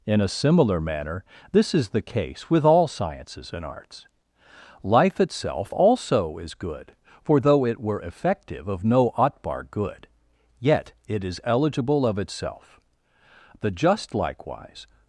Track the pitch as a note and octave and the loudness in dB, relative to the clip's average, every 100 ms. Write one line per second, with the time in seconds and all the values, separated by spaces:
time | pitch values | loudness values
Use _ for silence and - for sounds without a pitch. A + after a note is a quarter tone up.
0 | - G#2+ G2 - C#3+ F3 A#2+ F2 D#2+ D2+ | 2 0 0 0 2 4 4 0 -2 -4
1 | D2 F2 _ - - G3 A3 F3 A#2 A2+ | -6 -8 _ -20 0 0 2 -2 0 -4
2 | - A2+ C#2+ C2+ - D#3+ D3+ E3 D#3+ - | -4 -6 -6 -10 -2 2 4 4 2 -4
3 | G2 C#2 - - D2 F2 D#2 - - - | -6 -8 -16 -16 -12 -10 -10 -12 -18 -20
4 | _ _ _ _ _ - - - F#2+ F#2 | _ _ _ _ _ -20 -20 -12 2 4
5 | F2 - F#2+ - F2+ C#2 G2 - G3+ B3 | 4 2 -2 -2 -6 -6 -8 2 4 4
6 | - B2+ E2 E2+ E2+ - D2 D2+ - _ | 0 0 0 -6 -12 -10 -10 -10 -14 _
7 | _ - - D3 C#3 D3 A#2+ A2+ G#2+ G#2 | _ -14 2 4 6 4 2 -2 -4 -4
8 | E2+ - E3+ G3+ - C#2 F2+ F#2+ G#2+ B2+ | -8 -4 -2 -2 -6 -10 -8 -2 2 4
9 | A#2+ - C3+ _ D#2+ C2 C#2 G#2 G2+ - | 4 2 0 _ -8 -8 -6 -4 -4 -6
10 | - _ _ _ _ _ A#2+ C3+ - _ | -20 _ _ _ _ _ 0 0 0 _
11 | - G#2 F#2+ F2 - A#2 D3+ C#3 B2+ D3 | -6 -6 -4 -6 -2 0 2 0 0 2
12 | B2 G2+ F#2+ - E2+ - _ _ _ _ | 2 -2 -6 -6 -10 -10 _ _ _ _
13 | _ _ _ _ _ - G#2+ F2+ E3 G3+ | _ _ _ _ _ -6 -6 0 2 0
14 | - A2+ D#2 C#2 - A1+ - - - _ | -2 -2 -2 -6 -14 -14 -16 -20 -20 _